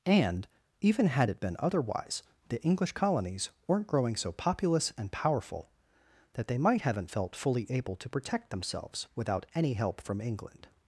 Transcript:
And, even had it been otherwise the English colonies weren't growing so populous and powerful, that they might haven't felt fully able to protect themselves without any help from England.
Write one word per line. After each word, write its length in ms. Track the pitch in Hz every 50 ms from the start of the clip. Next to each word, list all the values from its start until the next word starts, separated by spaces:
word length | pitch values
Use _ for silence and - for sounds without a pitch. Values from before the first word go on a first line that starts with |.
| _
And, 420 | 180 196 202 135 90 87 90 101 - _ _ _ _ _ _
even 260 | - 208 214 - 226
had 240 | 165 127 135 127 104
it 120 | 98 -
been 160 | - 110 110 -
otherwise 640 | - 180 208 175 127 104 - - - - - - _ _ _ _ _ _
the 140 | 120 117
English 300 | - 160 185 180 185 -
colonies 580 | - - 196 202 180 120 92 90 92 95 - - _ _ _
weren't 200 | - 180 208 208
growing 300 | - - 139 123 117 113
so 160 | - - 90
populous 600 | - - - 175 185 - - 175 165 160 - - - -
and 140 | 107 95
powerful, 580 | - - - 156 151 117 - - - 82 - _ _ _ _ _ _ _ _ _ _ _ _ _ _
that 140 | - 117 -
they 100 | 120 120
might 240 | 151 208 247 226
haven't 280 | - 131 107 101 92 -
felt 260 | - 107 95 90 -
fully 300 | - - 139 127 123 107 -
able 260 | 127 127 - - 95
to 120 | - - 123
protect 420 | - 143 - - - 233 - _
themselves 580 | - 95 90 - - 85 - - - - - - _
without 300 | 113 110 107 98 92 - _ -
any 200 | 165 165 143 120
help 280 | 98 113 95 - -
from 180 | - - 101 101
England. 480 | 107 120 110 98 - - - - - - _ _ _